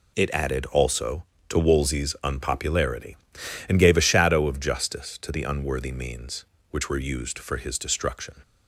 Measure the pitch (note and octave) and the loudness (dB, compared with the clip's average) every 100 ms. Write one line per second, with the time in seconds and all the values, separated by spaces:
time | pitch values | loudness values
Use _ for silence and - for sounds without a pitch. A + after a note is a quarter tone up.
0 | _ - F#2+ D2+ D2 C2 C2+ C#2+ C2+ - | _ -2 -2 0 -2 -2 0 2 2 0
1 | A#1 D2 - _ _ F2 E2 D#2 D2 D2+ | -4 -6 -10 _ _ 2 6 6 4 0
2 | C#2+ - C#2+ C#2 - C#2 D2+ E2+ C2+ A#1 | -2 -4 -4 -2 -2 -2 0 0 0 -4
3 | - - _ - - - - F#2 F2 E2 | -12 -20 _ -14 -12 -12 0 8 8 8
4 | - F#2 E2+ D#2+ D2+ C#2 C#2+ A#1+ - - | 4 4 6 4 2 -2 -4 -4 -6 -8
5 | - - - D2 B1+ C#2+ C#2 C2 B1+ B1+ | -12 -12 -8 -6 -4 -4 -2 -4 -6 -8
6 | B1 A#1 B1 - - _ _ D2 - C#2 | -8 -10 -12 -12 -14 _ _ -6 -2 -4
7 | C2+ B1+ A#1 - - C2 - - - - | -2 -4 -6 -10 -8 -8 -6 -8 -4 -2
8 | - - - - - _ | -2 -6 -14 -16 -20 _